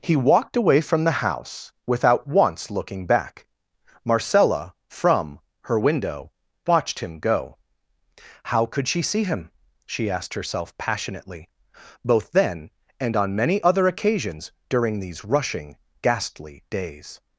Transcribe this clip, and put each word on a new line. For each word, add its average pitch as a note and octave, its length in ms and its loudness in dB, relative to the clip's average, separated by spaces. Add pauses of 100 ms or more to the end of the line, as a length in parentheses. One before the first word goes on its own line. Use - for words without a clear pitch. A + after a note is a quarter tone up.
He E3 120 2
walked D3 400 2
away E3 260 6
from D#3+ 220 0
the D#3+ 180 0
house - 520 -6 (120)
without B2 400 4
once C#3 460 2
looking F#2+ 340 -6
back. F#2+ 400 0 (580)
Marcella, A2+ 720 2 (160)
from, F2+ 500 0 (260)
her A#2 140 2
window, F#2+ 520 -2 (340)
watched E3+ 320 2
him E2 220 -10
go. D#2 400 -2 (840)
"How A#2 200 0
could C3+ 220 -4
she E3+ 160 -4
see G#3+ 220 -2
him?" B2 260 -6 (340)
she A2 240 -4
asked F#2 240 -6
herself F#2 460 -6
passionately, F#2 720 -8 (520)
both A#2 280 2
then F#2 400 0 (280)
and A#2 160 -2
on G2 200 0
many C#3+ 280 0
other F#3 260 4
occasions D#3+ 640 -2 (180)
during A2+ 300 0
these F2+ 260 -8
rushing, G2+ 500 -2 (240)
ghastly D#2 720 -4
days. D#2+ 500 -8 (180)